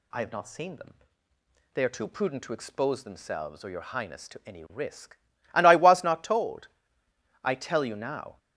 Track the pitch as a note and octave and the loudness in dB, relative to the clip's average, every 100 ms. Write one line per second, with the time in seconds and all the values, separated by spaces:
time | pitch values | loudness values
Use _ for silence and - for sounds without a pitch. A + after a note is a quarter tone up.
0 | _ B2 G2+ G#2+ - - F3 D#3+ - - | _ -8 -6 -8 -10 -12 -10 -12 -18 -20
1 | _ _ _ _ _ _ _ - B2+ - | _ _ _ _ _ _ _ -2 -2 -2
2 | G#2 - G3 C#3 - A2+ - - C#3 B2+ | -8 -2 -2 -2 -8 -12 -10 -2 0 0
3 | - F#2 - E2+ D2+ D2+ G2+ F2+ - B2+ | -8 -16 -8 -6 -6 -10 -10 -10 -8 -8
4 | G2+ C#2 - - - F#2 D#2 G#2+ C3 - | -8 -12 -16 -18 -16 -16 -16 -10 -10 -10
5 | - - _ _ _ - F3 E3+ F3+ F3+ | -20 -20 _ _ _ 6 10 10 10 8
6 | E3+ E3 - A3+ C#3+ - - _ _ _ | 2 -2 -2 -2 -2 -10 -18 _ _ _
7 | _ _ _ _ C3 C3 - E3 C3 G#2 | _ _ _ _ -4 -4 -2 -2 -2 -6
8 | A#2 D3 - - _ | -10 -10 -12 -18 _